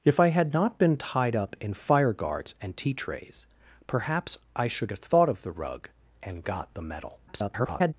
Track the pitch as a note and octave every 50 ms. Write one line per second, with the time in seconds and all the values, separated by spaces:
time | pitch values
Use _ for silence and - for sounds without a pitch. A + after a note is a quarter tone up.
0 | _ D3+ C#3 - F3 E3+ D#3+ F3 E3+ D3+ C#3 D#3+ G3 B3 - _ F#3+ E3 D#3 C3+
1 | - - - C3 B2+ A#2+ A#2 A2 G2 - - - - G#2 G2 - - - D3 C#3+
2 | C#3+ B2 G#2 - E2+ D2+ D2+ D2 - - - _ - F#2+ F2+ - - C#3 C3 -
3 | - - D2 B1+ - - - - - _ _ _ _ - - _ - - - B2
4 | - D3+ D#3 F3 - - - - _ _ _ - A#2+ A#2 - - A#2+ G2+ G2+ -
5 | - - - E3+ F3 D3+ G#2+ - - F#2 E2 E2 D2+ C2 B1+ A#1+ - - _ _
6 | _ _ _ _ - F#2+ F#2 E2+ D#2 - F#2+ F#2+ - _ _ E2 D#2+ D#2+ D#2 D#2
7 | - - - _ _ _ - - G#2 G2+ - - B2+ - E2 - F3+ E3 D3+